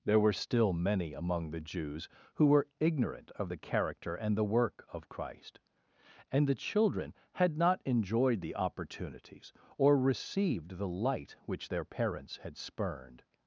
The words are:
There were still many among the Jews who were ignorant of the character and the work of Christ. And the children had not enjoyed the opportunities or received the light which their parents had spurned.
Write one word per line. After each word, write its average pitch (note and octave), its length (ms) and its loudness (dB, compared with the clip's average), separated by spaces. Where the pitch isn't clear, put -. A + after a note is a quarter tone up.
There G#2+ 160 4
were G#2 140 6
still A2 400 2
many F2 400 0
among E2+ 380 -2
the D#2+ 100 -4
Jews D#2 480 -6
who D3+ 120 4
were C#3+ 200 4
ignorant C3 520 0
of F#2+ 180 -4
the F2 100 -4
character F2 580 -2
and G#2+ 200 -2
the G#2+ 80 2
work A2 480 0
of E2 180 -10
Christ. - 500 -12
And C#3+ 160 2
the C3+ 60 2
children A2 600 0
had E3+ 240 0
not F3 260 2
enjoyed A#2 580 2
the D#2+ 140 -6
opportunities - 960 -6
or C#3+ 200 6
received B2+ 800 0
the G2 100 -2
light F#2 480 -4
which A#2 240 -6
their E2+ 160 -2
parents E2+ 540 -4
had D#2 200 -12
spurned. C2 680 -6